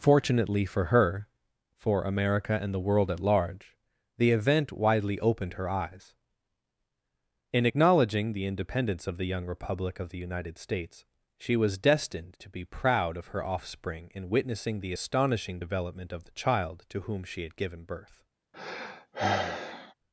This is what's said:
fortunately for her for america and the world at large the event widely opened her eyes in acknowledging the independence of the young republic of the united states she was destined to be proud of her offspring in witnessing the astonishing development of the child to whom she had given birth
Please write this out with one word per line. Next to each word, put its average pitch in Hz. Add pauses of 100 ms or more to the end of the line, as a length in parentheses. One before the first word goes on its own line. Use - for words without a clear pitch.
fortunately 117
for 92
her 101 (480)
for 101
america 101
and 101
the 95
world 98
at 85
large 95 (400)
the 120
event 139
widely 101
opened 104
her 92
eyes 95 (1400)
in 120
acknowledging 120
the 98
independence 98
of 87
the 92
young 90
republic 90
of 90
the 90
united 87
states - (340)
she 120
was 104
destined 98
to -
be 92
proud 90
of -
her 101
offspring 87
in 95
witnessing 113
the 92
astonishing 113
development 90
of 87
the -
child 92
to 98
whom 98
she 92
had 80
given 87
birth - (1900)